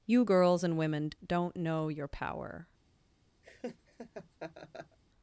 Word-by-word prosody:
You 245 +2 +5
girls 180 -4 +5
and 165 -2 0
women 155 -1 -2
don't 175 0 -2
know 160 -3 -2
your 150 -2 -6
power. - - -9
170 Hz, 90 wpm, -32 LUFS, 155-180 Hz, -, You